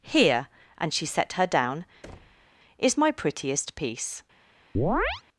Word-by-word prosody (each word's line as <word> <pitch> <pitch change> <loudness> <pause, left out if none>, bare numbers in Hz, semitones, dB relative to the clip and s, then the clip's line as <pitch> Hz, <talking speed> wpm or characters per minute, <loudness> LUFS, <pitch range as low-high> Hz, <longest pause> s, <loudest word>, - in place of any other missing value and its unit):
Here," 140 - +4 0.3
and 165 -2 -3
she 160 - +1
set - - -1
her 185 0 +3
down, 155 -1 0 0.9
"is 255 +1 +3
my 310 +1 +5
prettiest 145 - -3
piece." 115 - -5
160 Hz, 110 wpm, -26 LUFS, -, 0.9 s, my